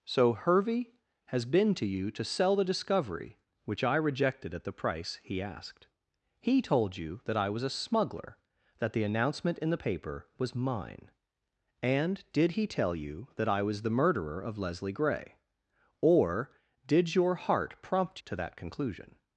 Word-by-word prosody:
"So 120 -2 +5
Hervey 230 - +2 0.3
has 125 -2 -2
been 190 - +5
to 115 - -2
you 95 0 -2
to 115 - -5
sell 185 - +3
the 200 0 +3
discovery 185 - -1 0.3
which - - -4
I - - +4
rejected 140 -4 0
at - - -8
the - - -6
price - - -4
he 95 -1 -5
asked. 100 -5 -11 0.5
He 260 +2 +4
told 105 - +1
you 85 +5 -8
that 110 - -1
I 100 -1 +2
was 110 +4 -3
a 135 - -1
smuggler; 220 - -2 0.4
that - - -1
the 115 - +1
announcement 140 +11 0
in 155 - -1
the 170 - +2
paper 75 - -5
was 130 0 -3
mine. 125 -5 -4 0.7
And 155 +10 +1
did 170 +3 +4
he 215 +3 0
tell 90 - -1
you 75 - -9
that 110 0 -1
I 100 -1 +3
was 100 0 -1
the 115 0 -1
murderer 115 - +2
of 110 +1 -7
Leslie 95 0 -4
Grey? 150 +8 -1 0.6
Or - - +5 0.4
did 165 +4 +4
your 180 0 +5
heart - - -1
prompt 185 0 -1
to - - -6
that - - -6
conclusion?" - - -7
130 Hz, 170 wpm, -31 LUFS, -, 0.7 s, So